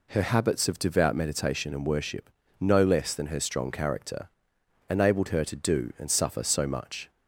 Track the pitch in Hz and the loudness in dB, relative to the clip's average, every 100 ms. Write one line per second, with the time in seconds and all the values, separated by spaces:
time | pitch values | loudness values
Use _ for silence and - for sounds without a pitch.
0 | _ 110 92 117 113 - - 90 92 87 | _ -2 2 2 2 0 -2 0 0 4
1 | 78 62 78 73 76 69 73 69 71 76 | 4 2 -2 -2 -2 -2 -4 -4 0 0
2 | - - _ _ _ _ 95 98 95 85 | -2 -10 _ _ _ _ 4 6 6 4
3 | - - 73 78 - 69 65 - 76 55 | 0 -6 -6 -4 -4 -4 -6 -4 -4 -4
4 | - - - _ _ _ _ _ _ 92 | -8 -10 -12 _ _ _ _ _ _ 2
5 | 101 98 95 82 76 71 - 76 60 - | 4 4 0 0 -2 -4 0 0 0 -10
6 | 73 - 78 - 58 - 71 65 - - | -4 0 0 -2 -2 0 0 -4 -8 -14
7 | - _ | -14 _